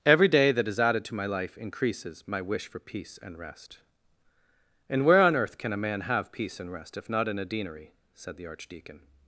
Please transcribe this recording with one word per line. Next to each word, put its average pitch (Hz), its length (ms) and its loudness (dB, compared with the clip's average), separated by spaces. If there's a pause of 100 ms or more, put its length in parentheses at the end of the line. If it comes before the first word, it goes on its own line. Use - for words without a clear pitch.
Every 156 240 8
day 139 260 6
that 113 140 2
is 104 120 -2
added 117 260 2
to 113 100 -8
my 101 120 -4
life 95 320 -6
increases 104 640 -6
my 98 160 -6
wish 92 280 -6
for - 100 -14
peace - 420 -14
and 92 160 -14
rest.' - 420 -16 (1080)
'And 135 160 0
where 180 160 8
on 175 140 6
earth 117 240 -2
can 113 140 -6
a 104 100 -4
man 104 200 -4
have 110 280 -4
peace - 300 -8
and 87 100 -10
rest 82 260 -14
if - 120 -12
not 113 180 -2
in 104 100 -4
a 98 80 -6
deanery?' 87 500 -10 (200)
said 87 220 -14
the 87 100 -14
archdeacon. 80 540 -16 (260)